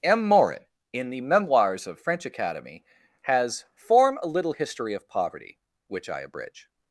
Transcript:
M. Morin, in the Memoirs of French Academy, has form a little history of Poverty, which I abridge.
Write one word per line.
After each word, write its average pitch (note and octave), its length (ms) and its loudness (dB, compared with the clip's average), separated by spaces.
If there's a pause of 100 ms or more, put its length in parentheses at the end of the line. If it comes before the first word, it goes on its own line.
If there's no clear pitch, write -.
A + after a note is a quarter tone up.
M. G#3+ 240 2
Morin, F3+ 380 4 (280)
in B2 180 -6
the B2+ 100 -8
Memoirs C3 640 2
of F2 140 -12
French E3+ 280 -6
Academy, D#2+ 600 -8 (380)
has B2 420 0 (100)
form C4 480 4
a E3+ 60 -6
little E3 240 -2
history B2+ 420 -6
of - 160 -8
Poverty, - 500 -6 (280)
which F#2 200 -8
I D2 140 -8
abridge. - 480 -14 (220)